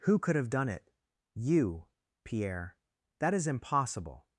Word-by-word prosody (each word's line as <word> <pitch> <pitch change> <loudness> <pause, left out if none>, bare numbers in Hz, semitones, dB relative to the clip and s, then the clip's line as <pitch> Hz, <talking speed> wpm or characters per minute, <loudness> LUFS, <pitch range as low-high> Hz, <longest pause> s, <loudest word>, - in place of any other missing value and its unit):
Who 200 +3 +7
could 170 -2 +2
have 135 -6 +1
done 135 +2 +1
it? 95 - -7 0.5
you, 110 - +2 0.4
Pierre, 95 -5 -4 0.4
that 160 +5 +3
is 180 -5 +1
impossible." 140 -2 -1
135 Hz, 135 wpm, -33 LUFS, 100-160 Hz, 0.5 s, Who